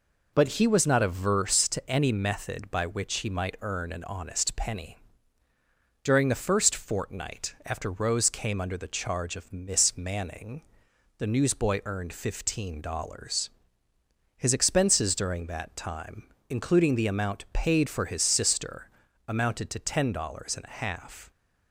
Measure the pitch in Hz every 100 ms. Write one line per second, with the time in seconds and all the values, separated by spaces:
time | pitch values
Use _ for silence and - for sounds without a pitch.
0 | _ _ _ - 135 - 226 208 151 123
1 | 101 92 95 101 95 - - - - 131
2 | 143 104 101 - - 92 - 90 87 101
3 | 95 - 113 92 92 - 104 92 85 87
4 | - 98 78 - - - - 104 82 -
5 | - _ _ _ _ _ _ _ _ _
6 | - 135 135 113 - 202 - - - 101
7 | - 92 73 - - - - - 107 92
8 | 110 117 - - 113 101 92 92 85 -
9 | - 90 87 90 - 92 92 92 - -
10 | 90 101 87 - 104 139 _ _ _ _
11 | _ _ 110 120 139 - 107 98 - 95
12 | 87 - 113 - - - 95 78 78 82
13 | - - - - - _ _ _ _ _
14 | _ _ _ _ 127 127 - 185 196 -
15 | 101 - 95 87 85 80 - - - 80
16 | - 104 - _ _ 123 - 175 165 120
17 | 110 98 101 101 - - 165 160 143 -
18 | 90 82 - - 104 - - - - _
19 | _ _ - 110 120 113 104 - - 156
20 | 135 85 78 - - - - - 110 87
21 | - - - _ _ _ _